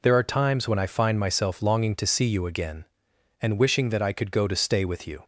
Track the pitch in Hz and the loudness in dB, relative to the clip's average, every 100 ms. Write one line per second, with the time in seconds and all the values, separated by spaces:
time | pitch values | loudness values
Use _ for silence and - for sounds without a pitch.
0 | 123 123 120 139 139 135 113 101 95 - | 6 4 2 0 0 0 0 0 0 0
1 | 113 107 98 - 98 - 104 110 110 101 | 2 2 0 0 -2 0 0 2 0 -2
2 | 101 - 123 101 87 82 82 78 - _ | -2 0 0 0 -2 -4 -6 -8 -16 _
3 | _ _ _ _ 113 104 135 - 123 107 | _ _ _ _ -2 2 2 2 0 0
4 | 101 - 101 107 101 95 - 104 92 87 | -2 -2 -2 0 0 -2 0 0 0 -4
5 | - 76 | -8 -12